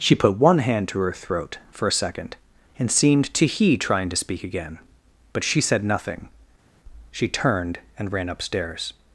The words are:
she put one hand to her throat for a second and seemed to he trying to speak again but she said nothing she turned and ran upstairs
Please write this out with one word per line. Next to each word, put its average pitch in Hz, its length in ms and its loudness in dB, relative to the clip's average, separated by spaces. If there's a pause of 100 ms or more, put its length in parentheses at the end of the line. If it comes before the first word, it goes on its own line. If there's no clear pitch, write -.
she - 140 6
put 104 240 2
one 165 180 6
hand 110 300 0
to - 120 -4
her 92 120 0
throat - 480 -6 (100)
for - 180 -4
a 98 60 2
second - 460 -6 (400)
and 120 120 -2
seemed 143 440 4
to 165 120 4
he 170 300 4
trying 95 320 -2
to 87 80 -4
speak - 280 -6
again 85 340 -8 (560)
but 107 100 -4
she - 160 0
said 107 240 0
nothing 101 460 -4 (800)
she - 160 -2
turned 90 520 -2 (180)
and 101 160 -6
ran 90 160 -4
upstairs 82 640 -6 (220)